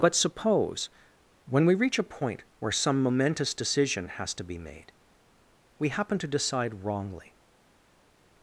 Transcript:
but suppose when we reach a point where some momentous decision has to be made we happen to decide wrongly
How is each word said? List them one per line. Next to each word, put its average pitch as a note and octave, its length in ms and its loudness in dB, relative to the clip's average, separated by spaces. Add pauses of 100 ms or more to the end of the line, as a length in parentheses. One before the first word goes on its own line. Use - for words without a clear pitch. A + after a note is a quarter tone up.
but E3+ 140 4
suppose D#3 720 0 (560)
when C#3+ 220 4
we F3+ 80 6
reach B3 240 0
a G3 140 -4
point A#2+ 300 -6 (140)
where A2 140 -2
some C3+ 320 2
momentous C3+ 500 2
decision C3 540 0
has - 260 -8
to G#2 100 -8
be F2 140 -10
made D#2 360 -16 (840)
we D3+ 120 0
happen G#3 280 0
to E3+ 100 -4
decide A#2+ 560 -2
wrongly G2+ 520 -4 (1080)